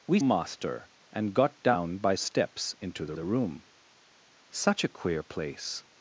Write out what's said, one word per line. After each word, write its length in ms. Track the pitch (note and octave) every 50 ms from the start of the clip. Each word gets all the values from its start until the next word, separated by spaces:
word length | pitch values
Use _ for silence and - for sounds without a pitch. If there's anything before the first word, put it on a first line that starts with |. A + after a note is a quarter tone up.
| _
"We 120 | - E3+ G#3
master, 680 | D3 C3 G#2+ F2 D#2 - - - - D#2 B1 A#1+ - - _ _ _ _
and 220 | - G#2+ G#2+ G#2 G2
got 280 | B2+ C3 D3 - _ -
down 360 | B2 - E2+ F2 E2+ F2+ G2
by 160 | G#2 G2 G2
steps 600 | - - - - - F2+ - _ - - - - _
into 240 | G#2 F2+ E2+ - E2
the 120 | D2+
the 120 | D#2 D#2+ E2
room. 420 | F2+ A2 C3 B2 F2 D2 C#2+ - _ _ _ _ _ _ _ _ _ _ _ _ _ _ _ _ _
Such 320 | - - - G#3 G#3 - -
a 60 | D#3
queer 340 | - - - F2+ E2 D#2 -
place! 600 | _ - - D#2+ D2 C2+ - - - - - - _ _ _